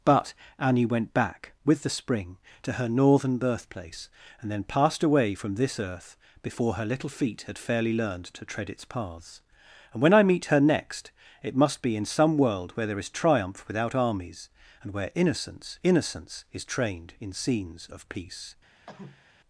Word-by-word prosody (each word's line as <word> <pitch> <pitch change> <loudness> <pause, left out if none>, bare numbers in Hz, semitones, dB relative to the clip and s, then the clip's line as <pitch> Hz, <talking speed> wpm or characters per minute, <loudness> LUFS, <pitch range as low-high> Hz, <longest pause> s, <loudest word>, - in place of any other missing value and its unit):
But - - +4 0.2
Annie 125 -2 +3
went 115 -3 -2
back, - - -1
with 150 0 +4
the 140 - -2
spring, 100 -10 -4 0.3
to - - -4
her 125 -2 -3
Northern 135 +1 +5
birthplace, 110 -9 -5 0.3
and 105 - -8
then 105 -2 -4
passed 150 - +1
away 140 - +4
from 100 +1 -6
this 130 +1 -1
earth 90 -6 -8 0.3
before 115 -2 -2
her 115 - -5
little 130 +7 -4
feet 115 -6 -4
had 105 - -11
fairly 115 -2 -1
learned 100 -6 -3
to - - -15
tread - - -8
its - - -12
paths; 85 0 -10 0.5
and - - -6
when 160 - +8
I 215 - +11
meet 180 -5 +3
her 145 - +7
next 150 0 +1 0.3
it - - -7
must 150 +2 +3
be 120 -4 -1
in 105 -1 -3
some 155 +6 +3
world 100 -10 +1
where 115 - -3
there 105 -1 -4
is - - -7
triumph 120 - +1
without 115 +3 -3
armies, 100 -10 -2 0.3
and 100 - -11
where 100 -3 -5
innocence 175 -4 -2
innocence 175 -7 0
is - - -8
trained 85 -3 -5
in 100 -5 -11
scenes 95 - -4
of - - -18
peace. - - -12
115 Hz, 175 wpm, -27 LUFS, 100-140 Hz, 0.5 s, I